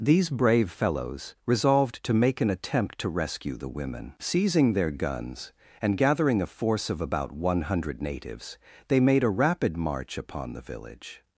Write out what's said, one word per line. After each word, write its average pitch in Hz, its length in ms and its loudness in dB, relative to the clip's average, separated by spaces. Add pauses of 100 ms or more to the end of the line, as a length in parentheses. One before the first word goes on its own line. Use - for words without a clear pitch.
These 165 280 4
brave 117 400 4
fellows 69 640 -4 (100)
resolved 135 600 2
to 120 80 0
make 120 280 2
an 117 80 2
attempt 98 500 -2
to 104 80 -2
rescue 78 500 -4
the 69 100 -8
women. 64 500 -8
Seizing 170 540 2
their 92 180 2
guns 64 600 -6 (300)
and 101 160 2
gathering 139 420 4
a 87 60 0
force 110 420 -2
of 82 140 -2
about 73 300 -2
one 87 280 0
hundred 76 400 -2
natives, 64 560 -8 (320)
they 135 100 4
made 135 240 6
a 123 60 2
rapid 110 480 0
march 73 400 -4
upon 64 380 -8
the 58 80 -10
village. 57 600 -14 (160)